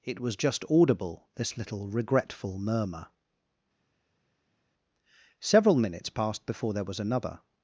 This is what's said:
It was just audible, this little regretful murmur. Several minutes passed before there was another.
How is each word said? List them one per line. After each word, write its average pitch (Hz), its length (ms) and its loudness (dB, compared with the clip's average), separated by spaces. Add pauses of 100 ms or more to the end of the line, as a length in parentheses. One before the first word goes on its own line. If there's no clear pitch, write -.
It 127 160 -8
was 120 160 -2
just - 340 -2
audible, 127 680 4
this - 240 -6
little 101 280 -6
regretful 107 680 -2
murmur. 101 500 -2 (2250)
Several 208 360 6
minutes 101 340 0
passed 110 380 -4
before 113 260 -4
there 98 140 -4
was 98 120 -8
another. 104 420 -4 (220)